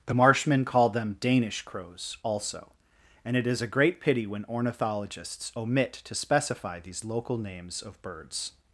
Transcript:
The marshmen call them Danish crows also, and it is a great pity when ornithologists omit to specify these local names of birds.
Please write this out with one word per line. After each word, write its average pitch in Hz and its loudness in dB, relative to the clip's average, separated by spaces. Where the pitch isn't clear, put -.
The 120 -2
marshmen 131 6
call 120 6
them 107 -2
Danish 123 2
crows 87 -12
also, 104 -6
and 120 -2
it 123 2
is 120 0
a 120 -2
great 143 2
pity 120 2
when 104 -8
ornithologists 113 -4
omit 120 0
to - -14
specify 104 -2
these 90 -14
local 117 -4
names 90 -8
of 101 -16
birds. 80 -12